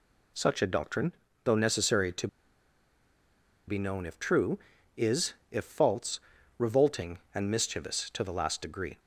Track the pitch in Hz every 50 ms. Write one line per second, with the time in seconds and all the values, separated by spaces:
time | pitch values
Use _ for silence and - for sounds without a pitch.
0 | _ _ _ _ _ _ _ - - 156 - - 110 95 92 85 78 - - 113
1 | 127 175 - _ _ _ _ _ _ 127 113 110 110 113 - - - - 123 104
2 | 95 90 87 - - 104 _ _ _ _ _ _ _ _ _ _ _ _ _ _
3 | _ _ _ _ _ _ _ _ _ _ _ _ _ - 104 98 98 98 95 95
4 | 90 82 - _ - - 180 147 92 104 180 - - - _ _ _ _ _ -
5 | 117 110 117 175 - - - _ _ _ - 110 - - - - 156 123 101 117
6 | - - - - _ - - - - - _ - 120 113 107 135 147 143 - -
7 | 90 85 87 - _ _ - 101 101 101 107 113 - - - 85 76 - - -
8 | - - - - 104 95 87 90 80 78 - - - 82 78 95 92 73 - _
9 | _